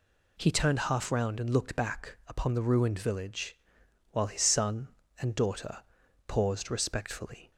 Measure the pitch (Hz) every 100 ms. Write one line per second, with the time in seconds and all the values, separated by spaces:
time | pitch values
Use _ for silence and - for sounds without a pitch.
0 | _ _ _ - 160 - 151 139 - 127
1 | - 123 113 110 120 123 - - 113 -
2 | - - - - 131 120 117 123 120 98
3 | 113 98 95 104 - - _ _ _ _
4 | _ 113 101 - - - 104 110 131 _
5 | _ - 123 107 107 - - - _ _
6 | _ _ - - 101 98 - 117 - 107
7 | - - - - -